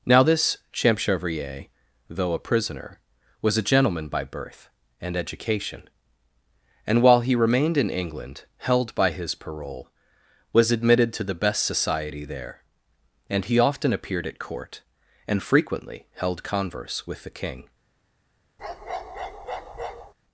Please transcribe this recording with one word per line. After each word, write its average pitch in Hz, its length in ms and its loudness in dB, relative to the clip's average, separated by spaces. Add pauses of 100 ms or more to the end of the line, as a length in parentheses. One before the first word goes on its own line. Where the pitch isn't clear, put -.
Now 127 180 8
this 156 340 2 (160)
Champchevrier, 82 920 0 (420)
though 90 240 -2
a 82 60 -2
prisoner, - 600 -4 (420)
was 107 160 2
a 104 100 -2
gentleman 98 400 2
by 73 160 -2
birth - 460 -12 (300)
and 90 160 -6
education; - 680 -4 (1040)
and 117 160 4
while 131 160 10
he 120 160 0
remained 127 420 2
in 113 140 2
England, 76 540 -8 (120)
held 127 380 0
by 95 160 4
his 82 240 -6
parole, 71 540 -10 (640)
was 113 180 6
admitted 117 420 4
to - 100 -6
the 95 120 -4
best 104 300 0
society 76 600 -2
there, 65 380 -10 (640)
and 98 160 -2
he 117 140 2
often 135 340 2
appeared 90 320 -4
at - 140 -8
court, - 420 -10 (460)
and 101 160 -2
frequently - 720 0
held 92 260 -2
converse 95 640 -6
with - 180 -10
the - 60 -12
king. 69 400 -8 (2750)